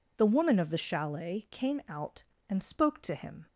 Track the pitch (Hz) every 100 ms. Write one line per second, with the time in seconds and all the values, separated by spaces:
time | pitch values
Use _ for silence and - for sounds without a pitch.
0 | _ - 214 247 330 208 156 165 - 160
1 | 151 147 170 202 - - 262 285 - 147
2 | 151 - _ _ - 190 - - 302 -
3 | - 147 - 160 156